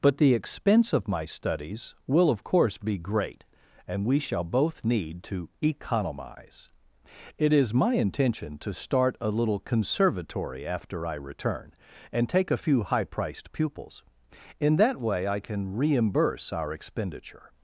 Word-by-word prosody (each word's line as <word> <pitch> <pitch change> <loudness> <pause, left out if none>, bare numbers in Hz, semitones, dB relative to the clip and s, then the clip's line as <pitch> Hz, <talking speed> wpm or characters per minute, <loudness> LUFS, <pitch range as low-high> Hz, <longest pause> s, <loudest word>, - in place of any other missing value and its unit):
But 140 -1 +5
the 140 -4 +7
expense 215 - +3
of 100 - +2
my 85 -6 -2
studies 80 +6 -6
will 165 +5 +5
of 120 -5 0
course 115 - +3
be 105 -1 -2
great, 100 +4 -3 0.4
and 100 -1 -3
we 130 +6 +3
shall 145 - -2
both 135 - 0
need 90 -7 -1
to 90 -5 -6
economize. 110 - -3 0.7
It 150 0 +3
is 135 -7 +4
my 135 - +4
intention 110 - 0
to - - -5
start 130 -1 +1
a 110 -2 -1
little 110 -2 0
conservatory 110 -2 0
after 85 -1 -5
I 80 -2 -3
return 70 -1 -6 0.4
and 120 0 +1
take 185 +1 +2
a - - +2
few 135 -9 +2
high - - +1
priced - - -7
pupils. 155 -2 -5 0.5
In 150 +2 +3
that 235 +6 +4
way 100 -4 -1
I 100 0 0
can 100 -2 -5
reimburse 125 -6 +2
our 75 -2 -3
expenditure." 75 - -8
115 Hz, 155 wpm, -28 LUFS, 95-145 Hz, 0.7 s, the